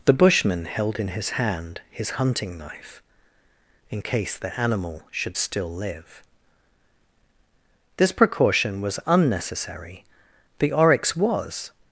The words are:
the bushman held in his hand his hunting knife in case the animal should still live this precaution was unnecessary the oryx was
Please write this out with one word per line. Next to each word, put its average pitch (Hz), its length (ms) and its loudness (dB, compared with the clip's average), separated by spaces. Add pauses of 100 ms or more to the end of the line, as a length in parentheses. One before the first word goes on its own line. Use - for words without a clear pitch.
the 131 80 8
bushman 131 520 4
held 107 340 -4
in 98 100 -2
his 101 220 -6
hand 85 580 -4
his - 220 -8
hunting 117 460 -2
knife - 460 -16 (880)
in 107 100 -6
case - 340 -2
the - 240 -8
animal 95 500 -2
should - 280 -8
still 87 380 -4
live 87 480 -10 (1800)
this 185 140 4
precaution 104 680 2
was 101 280 -4
unnecessary 110 1000 0 (540)
the 147 120 2
oryx 156 440 4
was 160 560 -2 (200)